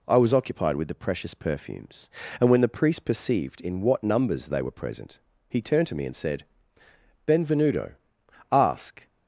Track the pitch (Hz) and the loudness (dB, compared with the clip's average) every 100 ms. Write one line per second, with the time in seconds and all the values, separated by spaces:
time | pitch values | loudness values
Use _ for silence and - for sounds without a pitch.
0 | - 123 117 131 - - 82 71 78 82 | 4 4 6 2 0 -2 0 0 -4 -6
1 | - 90 - - 82 71 - 50 - - | -4 -4 -6 -6 -4 -4 -8 -14 -14 -18
2 | - - - - 123 123 120 - 156 165 | -18 -16 -14 0 4 6 4 2 0 0
3 | - 117 - 110 65 - 90 92 107 131 | -4 -4 0 -2 -2 -8 -8 -2 0 0
4 | 104 110 127 73 76 71 65 - 62 55 | 0 0 0 -2 -4 -4 -4 -6 -10 -8
5 | - - _ _ _ 123 - 151 165 73 | -14 -20 _ _ _ -6 0 0 0 -4
6 | 67 - 78 71 - _ _ _ _ _ | -6 -6 -6 -6 -10 _ _ _ _ _
7 | _ _ - 160 156 147 151 90 50 - | _ _ 2 2 2 2 2 0 -6 -14
8 | _ _ _ _ _ 139 104 64 - - | _ _ _ _ _ 4 4 0 -10 -14
9 | _ _ | _ _